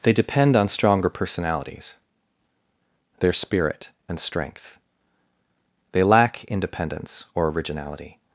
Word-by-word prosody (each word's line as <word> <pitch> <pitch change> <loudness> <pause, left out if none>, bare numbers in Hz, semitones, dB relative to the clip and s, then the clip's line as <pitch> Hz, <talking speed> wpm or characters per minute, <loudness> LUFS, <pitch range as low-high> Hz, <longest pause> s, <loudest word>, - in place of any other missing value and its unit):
They 115 - +6
depend 140 +4 +3
on 100 -2 +5
stronger 100 -2 +3
personalities 80 -4 -5 1.2
their 90 -1 +3
spirit - - -1 0.2
and - - -7
strength. - - -7 1.2
They 95 - +3
lack 115 +4 +5
independence 85 -6 -6
or 85 -2 0
originality. 75 -2 -7
90 Hz, 100 wpm, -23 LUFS, 80-110 Hz, 1.2 s, They